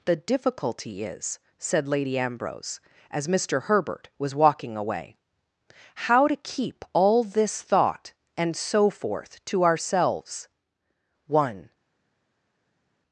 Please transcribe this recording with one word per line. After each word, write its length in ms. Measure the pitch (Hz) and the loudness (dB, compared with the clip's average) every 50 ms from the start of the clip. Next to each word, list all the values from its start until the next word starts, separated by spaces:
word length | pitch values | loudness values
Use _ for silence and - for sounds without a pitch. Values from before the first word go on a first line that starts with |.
| _ | _
The 100 | - 170 | 0 -2
difficulty 880 | 156 _ - 247 262 - 254 254 - - 123 113 - - 117 101 92 107 | -2 _ -2 -2 0 0 -2 -2 0 -4 -4 -4 -4 -10 -12 -8 -8 -8
is,' 340 | 95 80 - - - - - _ _ _ _ | -8 -8 -10 -10 -12 -12 -12 _ _ _ _
said 280 | - - - 160 143 | -6 -2 -2 -2 0
Lady 300 | 139 143 143 143 135 131 | 0 -2 -2 -2 -2 -2
Ambrose, 640 | 127 127 123 123 113 113 80 - - - - - - _ _ _ _ _ _ | -2 -2 -4 -4 -6 -8 -8 -8 -10 -12 -14 -14 -14 _ _ _ _ _ _
as 160 | - 147 139 | -6 -6 -2
Mister 420 | 156 190 185 - - 151 135 - - | 0 0 0 0 0 -2 -2 2 2
Herbert 400 | 214 202 151 113 - - - - _ | 2 2 2 -2 -8 -10 -12 -20 _
was 160 | _ 139 143 135 | _ -6 -4 2
walking 420 | 139 156 151 135 - - 120 110 | 6 6 6 6 4 -8 -6 -6
away,' 400 | 107 104 110 104 85 73 - _ _ _ _ _ _ _ _ _ _ _ _ - - - - _ | -4 -4 -4 -4 -6 -8 -12 _ _ _ _ _ _ _ _ _ _ _ _ -20 -20 -20 -20 _
how 320 | - - - 233 254 285 | -10 0 2 4 4 4
to 80 | 302 294 | 4 0
keep 460 | - - - - - 240 160 - _ - _ | -4 -6 -10 -6 -4 -4 -4 -6 _ -20 _
all 320 | - 165 185 202 220 240 233 | 2 4 4 6 4 4 2
this 380 | 202 196 220 214 202 - - | 0 0 0 0 0 -2 -10
thought, 520 | - - 202 180 143 101 - - _ - _ _ _ _ _ | -2 2 4 4 4 2 0 -4 _ -20 _ _ _ _ _
and 220 | - 170 170 160 | -4 -2 -2 -2
so 320 | - - - - 214 208 208 | -6 -6 -2 2 2 2 2
forth, 560 | - - - 107 101 87 - - - - _ | 0 -2 -6 -4 -4 -6 -8 -12 -20 -18 _
to 180 | - - 185 180 | -4 0 2 4
ourselves. 840 | 170 165 156 - - - 185 165 127 101 80 - - - - - _ _ _ _ _ _ _ _ _ _ _ _ _ _ _ _ | 4 2 2 -2 -2 0 2 2 2 0 -2 -8 -14 -16 -16 -16 _ _ _ _ _ _ _ _ _ _ _ _ _ _ _ _
One 420 | - 143 156 143 127 104 92 76 - _ _ _ _ _ _ _ _ _ _ _ _ _ _ _ _ _ _ _ _ _ _ _ _ _ _ _ _ | 0 2 2 2 2 -4 -10 -18 -20 _ _ _ _ _ _ _ _ _ _ _ _ _ _ _ _ _ _ _ _ _ _ _ _ _ _ _ _